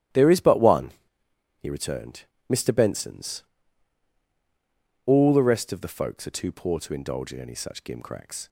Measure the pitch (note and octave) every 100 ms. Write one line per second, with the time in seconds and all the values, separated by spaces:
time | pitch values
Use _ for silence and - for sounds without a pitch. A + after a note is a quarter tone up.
0 | _ C3+ D3 F3+ D#3+ - A2 D#2 C2 _
1 | _ _ _ _ _ _ D2 C#2+ - C2+
2 | A#1 - _ _ _ B2 - A#2 G#2+ -
3 | - G1+ - - _ _ _ _ _ _
4 | _ _ _ _ _ _ _ _ _ _
5 | - C#3 C#3+ C#3+ B2 A#2 - F2+ D#2+ -
6 | B1 - - - F#2 - F2+ E2 - C#2+
7 | C#2 C2 C2 B1+ B1 A#1+ - - - A#1+
8 | - G1+ G1+ - -